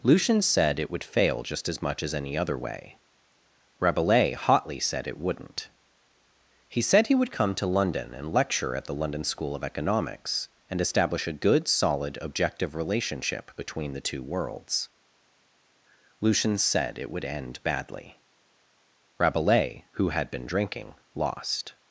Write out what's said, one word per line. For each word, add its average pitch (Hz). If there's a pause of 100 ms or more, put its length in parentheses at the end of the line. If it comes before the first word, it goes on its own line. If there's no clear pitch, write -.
Lucian 190
said 76
it 76
would 85
fail 73
just -
as 85
much 73
as 78
any 71
other 78
way; 53 (800)
Rabelais 85
hotly 76
said 64
it 67
wouldn't. - (1000)
He -
said 208
he 277
would 254
come 98
to 101
London 82
and 71
lecture 82
at 65
the 73
London 76
School 71
of 69
Economics 78 (220)
and 90
establish 87
a 82
good 120
solid 71
objective 78
relationship 80
between 76
the 67
two 67
worlds. 71 (1300)
Lucian 107
said 62
it 62
would 82
end 67
badly. 67 (960)
Rabelais, 82
who 98
had 73
been 62
drinking, 78 (220)
lost - (140)